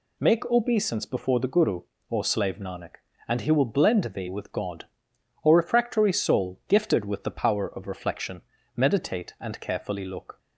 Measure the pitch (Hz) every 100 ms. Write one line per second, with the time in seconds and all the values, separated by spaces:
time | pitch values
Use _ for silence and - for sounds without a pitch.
0 | _ _ 147 226 - 240 226 233 - 110
1 | - 127 - 123 127 175 135 87 _ _
2 | _ 113 101 - 98 92 95 90 82 -
3 | _ _ - 120 107 156 123 135 180 233
4 | - 95 92 98 - - 92 85 - _
5 | _ _ _ _ 156 170 - 240 233 -
6 | 214 170 - 123 92 92 _ 208 - 131
7 | 101 101 - - 117 104 95 - 98 95
8 | 101 - - 90 _ _ _ - 135 190
9 | - 113 110 - 117 104 - 107 - 101
10 | 95 92 - - _